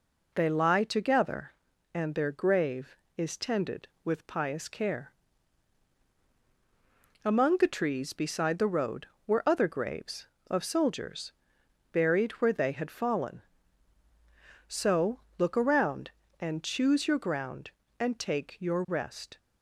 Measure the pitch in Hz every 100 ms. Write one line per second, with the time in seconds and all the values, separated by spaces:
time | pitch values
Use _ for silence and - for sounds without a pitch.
0 | _ _ _ - 160 156 165 185 220 220
1 | 233 262 190 - 147 _ _ _ _ 175
2 | 156 151 147 143 185 196 151 127 135 -
3 | _ - 165 - - 220 175 - - _
4 | 165 160 - 165 143 151 - - 214 131
5 | 139 _ _ _ _ _ _ _ _ _
6 | _ _ _ _ _ _ _ _ _ _
7 | _ _ 214 214 277 370 370 - 156 131
8 | 143 - 156 - 160 170 214 175 123 143
9 | - _ - 214 - 330 185 139 113 73
10 | - - - _ _ - - 330 294 -
11 | - - - _ _ _ _ _ _ 170
12 | 160 180 226 - 226 220 135 139 175 -
13 | 240 214 127 - _ _ _ _ _ _
14 | _ _ _ _ - - _ - 214 175
15 | 185 247 _ - 175 233 240 294 175 135
16 | 143 _ _ _ 165 160 - - 262 285
17 | - 294 185 143 131 131 - _ _ _
18 | 247 233 - 147 147 - 175 175 180 160
19 | - - - - _ _